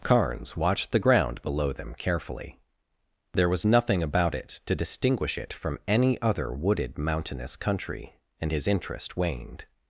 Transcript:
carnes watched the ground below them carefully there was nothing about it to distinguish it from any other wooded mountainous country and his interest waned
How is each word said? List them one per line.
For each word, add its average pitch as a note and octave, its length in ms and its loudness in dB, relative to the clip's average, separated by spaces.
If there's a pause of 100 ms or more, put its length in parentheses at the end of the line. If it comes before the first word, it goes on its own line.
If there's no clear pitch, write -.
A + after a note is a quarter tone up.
carnes E2 540 2
watched F2 340 0
the A#2 80 2
ground G2 440 4
below C#2+ 300 0
them - 220 -8
carefully D#2 640 -4 (760)
there F2 160 4
was F2+ 160 2
nothing G#2+ 400 4
about E2+ 300 2
it - 320 -8
to F#2 100 0
distinguish G#2 640 0
it - 140 -8
from - 360 -6
any B2 340 2
other D2+ 320 0
wooded D2+ 440 0
mountainous D2+ 580 -2
country - 640 -6 (200)
and D#2 120 -2
his D2+ 160 0
interest F2 500 -2
waned C#2+ 480 -4 (240)